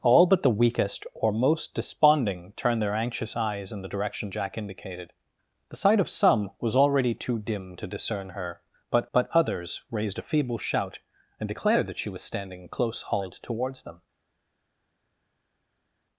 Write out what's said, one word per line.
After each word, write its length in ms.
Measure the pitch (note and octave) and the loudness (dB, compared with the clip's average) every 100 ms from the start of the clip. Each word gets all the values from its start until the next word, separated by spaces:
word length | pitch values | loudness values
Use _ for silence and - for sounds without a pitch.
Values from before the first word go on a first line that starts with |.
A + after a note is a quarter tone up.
All 220 | B2 B2+ | 8 6
but 160 | F3+ F#3 | 8 6
the 80 | C3+ | 4
weakest 560 | G#2+ A#2+ A#2 G2+ - - | 4 4 4 -2 -2 -10
or 180 | - G#2+ | -2 0
most 440 | G#2+ C3 D#3 - | 2 2 0 -2
desponding 760 | - - - D3+ D#3 G#2+ F2+ F2+ | -6 -6 4 4 6 0 -2 -10
turned 260 | - B2 A#2 | -2 0 2
their 140 | G#2 | 0
anxious 420 | G#2+ A#2+ - A2 A#2+ | 0 -2 -4 -6 -2
eyes 340 | A2 G#2 G2 | -2 -2 -6
in 120 | G#2 | -8
the 40 | F#2 | -6
direction 440 | G2+ G2+ - G#2 | -4 -4 -4 -6
Jack 260 | G#2+ G2 - | -4 -4 -4
indicated. 560 | G2+ F#2+ F#2+ F2+ F2 _ _ _ _ _ _ | -8 -8 -10 -10 -12 _ _ _ _ _ _
The 60 | |
sight 240 | - G3 G#3+ | 0 2 4
of 100 | E3+ | 2
some 400 | - F#3+ A#2 G2+ _ | 2 4 4 0 _
was 160 | A#2 | 0
already 380 | A#2+ C#3+ C#3 B2 | 4 4 4 2
too 240 | A#2 - A2+ | -2 -2 -2
dim 380 | G#2 G#2 F#2 | -2 -4 -6
to 120 | F2+ F#2+ | -10 -8
discern 420 | G2+ - G2+ F#2+ | -4 -2 -2 -6
her, 320 | F2+ F2+ E2+ _ _ _ | -6 -8 -8 _ _ _
but 180 | B2 A#2+ | 0 2
but 180 | B2 - | 0 2
others 480 | E3+ C3 F#2 E2+ - _ | 2 2 -2 -6 -10 _
raised 300 | A2+ G#2+ - | -2 -2 -4
a 80 | - | -2
feeble 320 | D3+ B2+ A#2 | 0 0 -4
shout, 400 | - B2+ G2 - _ _ _ _ | -2 -2 -2 -8 _ _ _ _
and 80 | - | -6
declared 400 | A2 G#3+ A3 G#2+ | 0 2 2 0
that 100 | A2 | -4
she 120 | G#2+ | -6
was 120 | F2+ | -6
standing 460 | - G#2 G2 F#2 F2+ | -6 -6 -6 -10 -10
close 340 | - A#2+ - | -2 -2 -2
hauled 380 | - G#2 F#2+ - | -2 -2 -2 -10
towards 400 | - A2+ B2+ D#3 | -6 -4 -4 -4
them. 200 | D2+ - _ _ _ _ _ _ _ _ _ _ _ _ _ _ _ _ _ _ _ _ _ | -12 -16 _ _ _ _ _ _ _ _ _ _ _ _ _ _ _ _ _ _ _ _ _